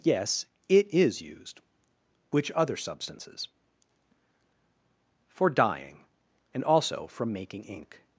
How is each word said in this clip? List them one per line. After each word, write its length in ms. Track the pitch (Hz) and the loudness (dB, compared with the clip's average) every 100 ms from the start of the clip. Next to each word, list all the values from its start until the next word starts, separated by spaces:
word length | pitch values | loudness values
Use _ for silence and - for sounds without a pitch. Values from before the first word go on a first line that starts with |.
"Yes, 420 | 165 107 101 - - _ - | 2 0 0 -6 -8 _ 4
it 200 | 190 202 | 4 4
is 280 | 165 156 90 | 4 2 2
used, 400 | 78 76 - - _ _ _ _ _ _ _ | -14 -18 -20 -20 _ _ _ _ _ _ _
which 220 | 143 139 | -2 0
other 240 | 165 156 101 | -2 -2 -2
substances, 720 | - 76 - - - - - _ _ _ _ _ _ _ _ _ _ _ _ _ _ _ _ _ _ | -8 -10 -12 -14 -18 -16 -16 _ _ _ _ _ _ _ _ _ _ _ _ _ _ _ _ _ _
for 220 | - 185 | 0 2
dyeing, 540 | 139 113 73 69 73 _ _ _ _ _ | 4 2 0 -10 -20 _ _ _ _ _
and 100 | 127 | -6
also 420 | - 156 - - 78 | 2 2 2 -6 -10
from 260 | - 113 | -6 -6
making 320 | 98 95 98 | -4 -8 -14
ink. 380 | - 87 76 - _ | -14 -16 -16 -20 _